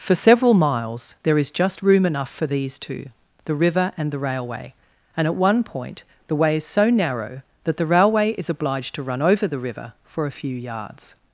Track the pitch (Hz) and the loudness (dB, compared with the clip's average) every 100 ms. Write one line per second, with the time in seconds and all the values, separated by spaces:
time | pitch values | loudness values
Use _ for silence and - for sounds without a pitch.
0 | - 180 226 240 254 208 151 123 113 117 | 0 4 6 6 6 4 4 0 -4 -8
1 | - - 160 151 143 - 185 - 196 196 | -12 -4 2 2 2 0 -2 2 4 4
2 | 185 147 135 - 151 143 135 - - 139 | 4 0 -6 -6 -2 -2 -4 -8 -10 -10
3 | 135 _ _ _ - 147 170 170 185 - | -10 _ _ _ -6 0 2 2 -2 -4
4 | 151 143 135 131 123 120 127 _ _ _ | -4 -4 -4 -4 -6 -10 -12 _ _ _
5 | _ - 160 180 185 226 220 131 123 - | _ -2 -2 2 2 2 -2 -8 -10 -14
6 | _ _ _ 147 156 156 - 202 214 233 | _ _ _ 0 2 0 -2 0 2 2
7 | 160 123 107 131 _ _ 165 156 156 175 | 0 -2 -6 -12 _ _ -6 -2 2 4
8 | 208 220 214 - 170 156 147 135 131 - | 4 4 0 -2 -6 -4 -2 -4 -6 -8
9 | 131 127 160 202 175 139 123 113 113 _ | -6 0 2 2 0 -4 -6 -8 -14 _
10 | _ - 147 - 139 127 120 113 107 - | _ -6 -6 -6 -8 -8 -8 -8 -10 -14
11 | - _ _ | -20 _ _